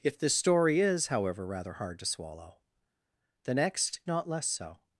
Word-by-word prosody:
If 145 -1 0
this 150 -2 +2
story 170 -1 +5
is, 185 -5 +3
however, 95 -2 -2
rather 90 -1 -8
hard 85 -1 -9
to - - -13
swallow, 80 -3 -6 0.9
the 125 - -2
next 155 +8 +1
not 170 0 -2
less 160 -3 -2
so. 80 +3 -4
140 Hz, 170 wpm, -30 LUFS, -, 0.9 s, story